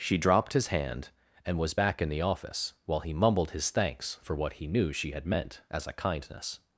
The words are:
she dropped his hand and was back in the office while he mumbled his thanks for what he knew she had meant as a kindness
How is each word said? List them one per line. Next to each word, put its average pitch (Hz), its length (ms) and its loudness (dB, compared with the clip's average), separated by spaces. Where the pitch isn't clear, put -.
she 95 140 2
dropped 92 360 4
his 135 140 2
hand 67 420 -2
and 87 140 0
was 82 160 0
back 101 280 2
in 82 80 2
the 76 120 -2
office - 520 -2
while 78 160 0
he 80 120 -6
mumbled 95 380 4
his - 180 -2
thanks - 540 -2
for - 100 -6
what 73 200 -2
he - 120 -10
knew 82 280 0
she 78 180 -4
had 76 140 -8
meant 85 440 -2
as - 200 -6
a - 40 -10
kindness - 680 -6